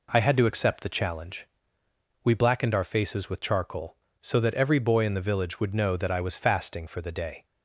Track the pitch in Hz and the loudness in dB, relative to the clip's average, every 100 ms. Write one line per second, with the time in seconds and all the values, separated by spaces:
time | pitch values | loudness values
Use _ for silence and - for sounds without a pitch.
0 | - 117 110 131 113 - 110 - - - | 2 4 4 4 4 4 0 0 -8 -4
1 | 95 82 85 - - _ _ _ _ _ | -4 -4 -10 -14 -18 _ _ _ _ _
2 | _ _ 120 117 120 123 117 104 92 110 | _ _ 0 4 4 2 0 0 0 0
3 | 101 104 92 - - 98 87 87 80 _ | 0 -4 -6 -6 -2 -2 -2 -8 -10 _
4 | _ _ - 123 113 117 135 147 113 113 | _ _ -2 0 0 0 0 2 2 2
5 | 110 98 92 98 90 - 104 107 101 92 | 2 -2 -2 -2 -2 -4 -4 0 0 0
6 | 92 90 90 - 120 98 - 92 80 - | -2 -2 -2 0 0 2 -2 -6 -8 -8
7 | 82 82 82 - _ _ | -6 -6 -6 -10 _ _